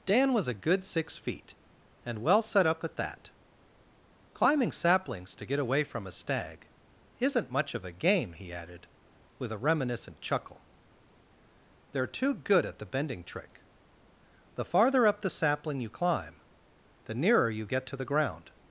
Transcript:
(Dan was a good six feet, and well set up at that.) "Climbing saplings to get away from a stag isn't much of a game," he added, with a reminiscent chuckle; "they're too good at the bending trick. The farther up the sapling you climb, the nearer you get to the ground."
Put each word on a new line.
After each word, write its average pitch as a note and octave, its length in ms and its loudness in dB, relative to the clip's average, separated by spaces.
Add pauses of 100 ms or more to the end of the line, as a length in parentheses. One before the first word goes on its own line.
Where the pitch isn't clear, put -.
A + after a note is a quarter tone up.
(Dan C4 280 4
was F#3+ 140 2
a B2 80 -2
good F3+ 300 0
six - 320 -2
feet, - 380 -8 (480)
and A2 200 -6
well F#3 180 4
set G3 240 2
up E3 180 2
at D#3+ 120 -6
that.) - 380 -6 (1000)
"Climbing B3+ 380 2
saplings C#3+ 640 0
to A#2+ 100 -10
get C3 140 -2
away C#3 240 2
from G#2+ 240 -6
a F2+ 40 -8
stag F2 600 -6 (460)
isn't B3+ 340 0
much C#3 240 -2
of G2 100 -4
a F2+ 60 -6
game," C3 420 2
he F2 180 -10
added, E2+ 360 -10 (500)
with A#2 140 -4
a G#2+ 80 -6
reminiscent B2 600 -2
chuckle; - 460 -6 (1300)
"they're C3 160 0
too C#4 260 -2
good F3 320 2
at F#2+ 140 -8
the - 60 -8
bending B2+ 380 -4
trick. - 380 -12 (960)
The A#2+ 100 -2
farther B3 400 4
up G#3 160 2
the E3+ 80 -2
sapling D3 500 0
you A2+ 120 -6
climb, A2+ 500 -2 (640)
the A#2+ 100 -8
nearer D3 380 4
you G#2+ 160 -4
get C3 200 -2
to C3+ 100 -8
the B2 120 -6
ground." B2 440 -2 (160)